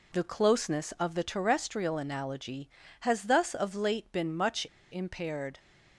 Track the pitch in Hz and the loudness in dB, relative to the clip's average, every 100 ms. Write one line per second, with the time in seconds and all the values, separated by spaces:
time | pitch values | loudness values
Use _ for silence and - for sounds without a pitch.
0 | _ 185 175 - 214 226 - 151 - - | _ -4 -4 4 6 6 2 -2 -2 -4
1 | 175 170 170 202 196 294 - 220 170 156 | -2 0 -2 0 2 2 0 -2 -2 -2
2 | 143 139 135 135 - 135 143 - - - | -4 -4 -4 -6 -8 -10 -10 -18 -20 -4
3 | 247 233 202 285 349 - 196 196 208 220 | 0 0 4 4 4 -2 -2 0 0 0
4 | - 180 165 160 202 - - - _ 180 | -2 -2 0 0 0 0 -8 -12 _ -6
5 | 185 - 165 147 139 135 _ - _ | -6 -4 -4 -4 -6 -10 _ -20 _